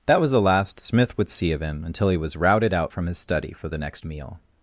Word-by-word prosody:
That - - +6
was 155 -5 +1
the 130 - +4
last 95 0 +2
Smith 120 +1 +2
would 105 - -1
see 85 -2 +3
of 80 - -3
him 75 -1 -7
until 90 +4 -1
he 90 - +2
was 80 -1 -6
routed 100 +6 +3
out 85 -3 -1
from 90 -3 -6
his 90 0 -3
study - - -2
for - - -11
the 80 -1 -7
next 75 +1 -7
meal. 75 -5 -12
90 Hz, 270 wpm, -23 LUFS, 80-100 Hz, -, That